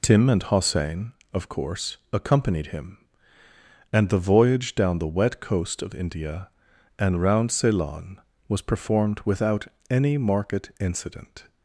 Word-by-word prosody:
Tim 115 Hz, +2 st, +7 dB
and 105 Hz, -8 st, +4 dB
Hossein, 95 Hz, -, 0 dB, 0.2 s
of -, -, -5 dB
course, -, -, -5 dB
accompanied 100 Hz, -, +1 dB
him; -, -, -11 dB, 0.9 s
and 110 Hz, -2 st, +4 dB
the 100 Hz, -, +3 dB
voyage 120 Hz, +7 st, +4 dB
down 90 Hz, -5 st, +1 dB
the 80 Hz, -, -3 dB
wet 95 Hz, +10 st, 0 dB
coast 90 Hz, -5 st, -3 dB
of -, -, -8 dB
India, 85 Hz, 0 st, -7 dB, 0.5 s
and 95 Hz, -3 st, +1 dB
round 105 Hz, +5 st, +3 dB
Ceylon, 95 Hz, -, -1 dB, 0.3 s
was -, -, -2 dB
performed 105 Hz, -1 st, 0 dB
without 105 Hz, +1 st, 0 dB, 0.2 s
any 140 Hz, +3 st, +3 dB
marked 100 Hz, -5 st, -1 dB
incident. 90 Hz, -3 st, -7 dB
100 Hz, 130 wpm, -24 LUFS, 90-110 Hz, 0.9 s, Tim